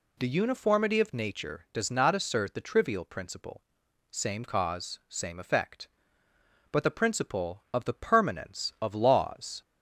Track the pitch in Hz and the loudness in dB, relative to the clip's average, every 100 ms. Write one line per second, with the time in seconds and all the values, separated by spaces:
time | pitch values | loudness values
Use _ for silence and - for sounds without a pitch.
0 | _ _ 127 151 233 254 214 208 214 220 | _ _ -2 0 0 0 2 2 4 2
1 | 214 120 107 - 76 80 _ 120 104 127 | 0 -2 -4 -6 -10 -12 _ -4 -2 4
2 | 143 190 - 117 98 113 - 226 170 98 | 4 2 0 0 0 -4 0 2 2 -4
3 | 82 - 90 - - - _ _ _ _ | -6 -10 -10 -12 -14 -14 _ _ _ _
4 | _ - 110 104 120 101 85 87 90 - | _ -6 -4 -4 -2 0 0 -2 -8 -14
5 | _ - 87 87 90 131 - - - _ | _ -8 -8 -8 0 0 0 -14 -20 _
6 | _ _ _ _ _ _ _ 147 156 - | _ _ _ _ _ _ _ 0 0 0
7 | 226 214 - 98 87 95 _ - - - | 0 0 -4 -4 -4 -8 _ -4 -4 -8
8 | - 226 180 82 - - - _ 110 107 | 4 4 4 -4 -10 -8 -10 _ -4 2
9 | 120 120 80 - - - _ _ | 6 6 2 -8 -14 -14 _ _